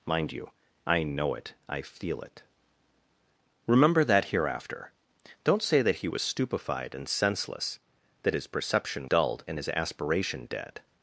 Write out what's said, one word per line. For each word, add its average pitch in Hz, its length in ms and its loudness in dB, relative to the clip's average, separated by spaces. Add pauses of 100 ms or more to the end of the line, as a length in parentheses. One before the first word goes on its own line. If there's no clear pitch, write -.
Mind 82 280 0
you, - 160 -10 (360)
I 85 180 2
know 73 320 -2
it, - 180 -14 (160)
I 71 140 -6
feel 78 380 -8
it! - 200 -16 (1300)
Remember 151 360 6
that 104 220 4
hereafter. - 680 -4 (520)
Don't 202 180 4
say 139 220 2
that 101 140 4
he 101 100 -4
was - 160 -2
stupefied 69 760 -4
and 69 100 -8
senseless; - 760 -2 (420)
that 90 120 2
his 76 140 -4
perception - 600 -2
dulled 65 420 2
and 82 100 -6
his 73 120 -4
aspiration 78 800 -2
dead. 50 340 -8 (220)